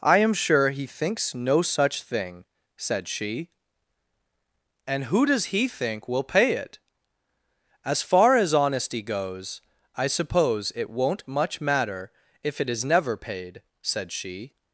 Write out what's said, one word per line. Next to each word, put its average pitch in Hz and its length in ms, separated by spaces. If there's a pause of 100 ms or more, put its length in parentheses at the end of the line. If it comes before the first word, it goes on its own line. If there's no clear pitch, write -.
'I 160 140
am 214 160
sure 139 360
he 139 180
thinks - 480
no 131 260
such 143 400
thing,' 90 440 (300)
said 98 320
she. 113 420 (1400)
'And 139 180
who 190 220
does 277 200
he 226 220
think 110 400
will 127 160
pay 220 280
it?' - 260 (1040)
'As 143 180
far 226 340
as 180 180
honesty 139 480
goes, 95 580 (360)
I 131 100
suppose 139 680
it 117 160
won't 131 380
much 143 320
matter 117 520 (300)
if 147 180
it 131 100
is 117 140
never 143 320
paid,' 92 460 (200)
said 95 300
she. 98 420 (200)